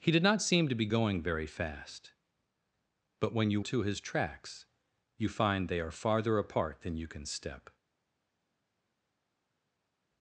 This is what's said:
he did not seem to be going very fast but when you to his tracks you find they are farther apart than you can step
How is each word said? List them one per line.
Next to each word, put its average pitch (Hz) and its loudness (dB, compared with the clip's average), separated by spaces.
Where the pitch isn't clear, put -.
he 170 4
did 165 4
not 208 4
seem 170 4
to 131 0
be 113 2
going 107 2
very 80 0
fast - -8
but 110 0
when 110 2
you 104 2
to 110 -2
his 98 -4
tracks - -8
you 107 -2
find 98 0
they 87 -2
are 80 -4
farther 110 0
apart 90 -2
than 85 -6
you 82 -6
can 73 -12
step - -10